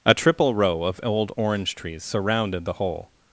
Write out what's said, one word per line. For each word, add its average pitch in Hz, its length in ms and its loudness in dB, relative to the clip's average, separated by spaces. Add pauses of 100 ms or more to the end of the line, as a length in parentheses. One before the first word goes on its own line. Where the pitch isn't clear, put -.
A - 120 6
triple 143 400 2
row 90 300 2
of 92 180 -2
old 107 340 0
orange 104 380 -2
trees 82 300 -10
surrounded 101 640 -2
the 87 100 -4
whole. 85 360 -6 (220)